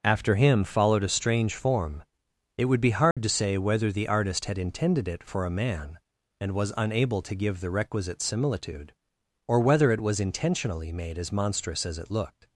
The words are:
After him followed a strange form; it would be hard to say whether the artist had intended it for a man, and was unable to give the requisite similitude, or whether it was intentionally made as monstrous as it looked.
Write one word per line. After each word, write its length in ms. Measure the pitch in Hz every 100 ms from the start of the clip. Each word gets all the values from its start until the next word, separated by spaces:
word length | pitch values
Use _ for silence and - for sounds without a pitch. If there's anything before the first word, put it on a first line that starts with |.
After 300 | 107 107 -
him 300 | 101 143 117
followed 400 | 95 110 104 107
a 60 | 98
strange 460 | - 117 117 110
form; 480 | - 131 120 80 73 - _ _ _ _ -
it 80 |
would 160 | 127 127
be 80 | 123
hard 320 | 104 160 139
to 80 | 110
say 300 | - 104 98
whether 320 | 98 110 107
the 160 | 98 107
artist 380 | 107 98 90
had 120 | - 98
intended 500 | 90 - 170 165 90
it 160 | 85
for 220 | - 98
a 100 | 90
man, 440 | 90 120 85 73 82 _ _ _ _
and 160 | 98
was 180 | 98 104
unable 460 | 110 110 110 127 101
to 140 | -
give 260 | 95 104 92
the 80 | 90
requisite 500 | 95 107 107 90 -
similitude, 760 | - 107 143 101 - 76 76 _ _ _ _ _ -
or 120 | 120
whether 320 | 120 151 143
it 100 | 110
was 180 | 107 101
intentionally 720 | 98 - 160 180 113 82 82
made 280 | 82 85 82
as 120 | 85
monstrous 540 | 101 101 101 - 76
as 140 | 87 82
it 100 | -
looked. 380 | 107 - _ _